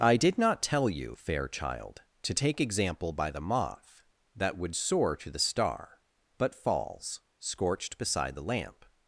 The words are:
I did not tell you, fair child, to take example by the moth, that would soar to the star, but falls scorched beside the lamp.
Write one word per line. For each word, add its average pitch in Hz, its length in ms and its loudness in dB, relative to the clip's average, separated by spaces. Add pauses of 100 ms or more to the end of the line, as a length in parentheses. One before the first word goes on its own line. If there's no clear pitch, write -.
I 117 140 8
did 165 220 4
not 226 240 2
tell 139 260 2
you, 65 240 -4
fair 69 340 -2
child, 62 540 -6 (220)
to - 100 -4
take 143 260 0
example 95 540 0
by 76 160 -2
the 71 100 -8
moth, 92 640 -4 (320)
that 95 220 -2
would 87 180 -4
soar 117 420 2
to - 120 -12
the 76 80 -10
star, - 640 -2 (380)
but 131 160 0
falls - 680 -4 (160)
scorched - 640 -2
beside 67 360 -2
the 71 80 -10
lamp. 95 440 -4 (220)